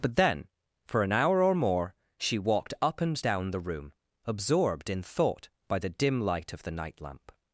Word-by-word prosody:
but 130 -5 -1
Then - - +4 0.4
for 105 - +2
an 100 - -1
hour 185 - +5
or 190 0 +6
more 90 - +1 0.2
she 115 - +1
walked 105 +1 0
up 160 - +1
and 160 -4 0
down 95 -1 0
the 95 - -3
room, 80 -5 -7 0.3
absorbed 115 - +1
in 95 -1 -3
thought, - - -1 0.2
by - - 0
the 95 - -4
dim 135 +6 +1
light 90 -2 -2
of - - -12
the 85 - -6
night 80 -1 -8
lamp. 70 -4 -14
100 Hz, 200 wpm, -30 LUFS, 90-130 Hz, 0.4 s, or